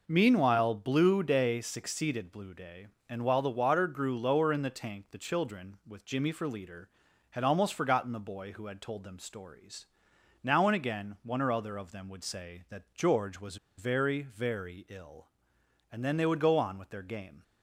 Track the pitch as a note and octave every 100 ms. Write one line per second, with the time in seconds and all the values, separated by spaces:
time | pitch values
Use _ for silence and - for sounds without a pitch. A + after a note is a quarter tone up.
0 | - E3 A3+ A#3+ B2+ A#2 A2+ G#2+ A2+ C#3+
1 | F3+ G3 D3+ C3+ B2 A#2+ - A#2+ - -
2 | D#3 A#2 F2 G#2 F#2+ F2+ F2+ F2 G2+ _
3 | _ A#2+ A#2+ C3 C#3 A#2 B2+ D#3+ F#3 C#3
4 | C3+ A#2+ B2 D3 D#3 D3 C3+ - A#2 G2+
5 | - G#2 - F3 C#3 G2+ F#2 G2+ - G2+
6 | - C3+ D3 D#3+ D#3 A2 F2+ E2+ F#2 _
7 | _ _ _ B2 C3 E3 G3+ - C3+ B2+
8 | B2 A2+ G#2 G2 G2 G#2 G#2 G2 - G#2+
9 | G2 F#2 - A2 F#2 B1+ - - - _
10 | _ _ _ _ B2 D3+ G3+ G#3 B2 G#2+
11 | G2+ G2 A#2 B2+ C3+ A#2 G#2+ G2+ F2+ G2+
12 | F#2+ F#2+ - G2 F2 F2 - G2+ _ -
13 | E3+ B2 G2+ F#2 G2+ F#2+ _ - B2+ B2+
14 | C#3 C#3+ C#3 G#2 A#2+ A2 F2+ F2 - F#2+
15 | D#2 D#2 _ _ _ _ _ _ _ A2+
16 | C3 D#3 E3 D#3+ D#3+ D#3+ G#2 F#2+ F#2 G2+
17 | F#2 A2 F#2 C#2+ _ _